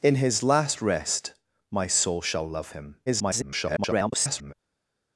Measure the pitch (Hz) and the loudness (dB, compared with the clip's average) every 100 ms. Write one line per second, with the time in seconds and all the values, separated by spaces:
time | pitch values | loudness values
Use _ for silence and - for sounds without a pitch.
0 | 143 135 131 110 123 147 147 - 107 82 | 4 4 2 2 2 2 2 -2 0 0
1 | - - - - _ _ _ 101 92 - | -2 -4 -6 -16 _ _ _ -2 0 2
2 | 95 87 - 82 80 80 76 76 73 - | 2 0 -2 -4 -2 -6 -8 -12 -14 -8
3 | 127 113 101 92 69 69 - - 104 107 | -4 2 2 2 -4 -4 -2 0 2 2
4 | 110 - 139 - - - _ _ _ _ | 2 0 -2 -4 -8 -16 _ _ _ _
5 | _ | _